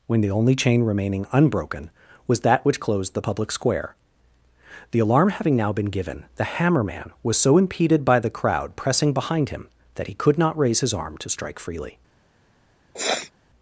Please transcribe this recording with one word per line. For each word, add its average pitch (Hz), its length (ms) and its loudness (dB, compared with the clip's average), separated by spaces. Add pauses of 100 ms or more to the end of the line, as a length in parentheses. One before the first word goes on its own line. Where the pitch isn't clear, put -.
When 117 140 2
the 101 100 0
only 113 240 4
chain 120 280 2
remaining 98 480 -2
unbroken 101 580 0 (380)
was 120 140 0
that 123 240 4
which 143 140 2
closed 98 340 -4
the 101 80 -4
public 107 300 -4
square, - 440 -4 (960)
the 120 80 2
alarm 120 300 4
having 165 260 0
now 107 160 0
been 101 140 -2
given, 90 400 -8 (100)
the - 80 -4
hammerman 123 680 -2 (120)
was 113 140 0
so 139 200 6
impeded 165 460 2
by 127 160 4
the 113 100 -2
crowd 78 460 -2
pressing 139 380 0
behind 139 360 -2
him - 200 -12 (260)
that - 120 -6
he - 60 -12
could 147 240 2
not 160 200 0
raise 123 240 2
his 120 120 -2
arm 80 260 -8
to - 100 -12
strike - 300 -8
freely. 80 380 -10 (1600)